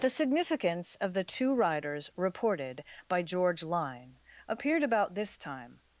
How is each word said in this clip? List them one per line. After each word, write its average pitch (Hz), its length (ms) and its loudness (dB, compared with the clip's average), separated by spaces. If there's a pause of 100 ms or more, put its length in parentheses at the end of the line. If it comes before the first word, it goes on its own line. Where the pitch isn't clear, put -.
The 262 80 4
significance 262 840 2
of 190 180 -2
the 190 100 0
two 254 300 0
riders 151 600 0
reported 180 680 -2 (240)
by 180 140 2
George 180 400 2
Line 135 560 -4 (300)
appeared 294 340 0
about 220 320 2
this 202 240 -4
time. 123 440 -12 (200)